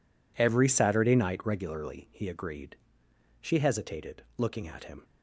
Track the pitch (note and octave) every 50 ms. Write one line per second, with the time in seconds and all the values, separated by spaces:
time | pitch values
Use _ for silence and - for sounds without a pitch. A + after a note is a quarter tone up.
0 | _ _ _ _ _ _ _ - A#2+ A#2 A2+ B2 C3 C3 - - A#2 G#2 G#2 A2
1 | A2 A#2+ B2+ B2 G#2 F2+ F#2 - - A2 G#2+ F2+ F#2+ D#2+ D#2+ D#2 D2+ C#2 C2+ -
2 | D2 _ _ - G#2+ F#2 E2+ E2 - E2 D2+ C#2+ C#2 C2+ - _ _ _ _ _
3 | _ _ _ _ _ _ _ _ - - E3 D#3 C#3 C#3+ A2+ G#2+ F#2 - E2 D#2
4 | D2+ C#2+ C#2 - - _ _ - A#2+ A2 - A2+ G#2 E2 D2+ - - - C#2+ C2
5 | - _ _ _